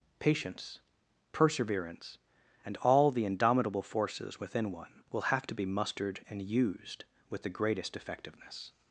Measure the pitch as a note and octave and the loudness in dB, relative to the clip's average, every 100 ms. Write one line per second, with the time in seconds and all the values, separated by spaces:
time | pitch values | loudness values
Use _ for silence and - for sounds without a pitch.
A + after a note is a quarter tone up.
0 | _ _ D#3 D3+ F#2 - - - _ _ | _ _ 2 2 -2 -8 -14 -16 _ _
1 | _ _ _ - D#3 D#3 A2 G2 E2+ E2+ | _ _ _ 2 4 4 0 0 -2 -10
2 | - - _ _ _ _ - G#2 B2 C3+ | -16 -18 _ _ _ _ -10 0 6 8
3 | D3 B2 G2+ G2 A#2 B2+ A2 G2+ - A2 | 6 4 0 4 4 4 2 -2 -2 -2
4 | G#2 - G#2 - G2 A#2 G#2 E2+ D#2+ - | -2 -2 -10 -10 -4 -2 -2 -6 -12 -20
5 | _ A2 - C3 - A#2 F#2+ G2 G#2 - | _ -4 0 0 -2 -4 -2 -2 -2 -2
6 | G2+ F#2+ - G2+ G2 A#2 A#2 - - - | -4 -6 -10 -8 -2 0 0 -2 -12 -14
7 | - _ _ G2+ G2 F2+ G#2+ G2 - - | -16 _ _ -6 -6 0 0 0 -4 -10
8 | - - - - - - - _ _ | -8 -10 -12 -16 -16 -16 -16 _ _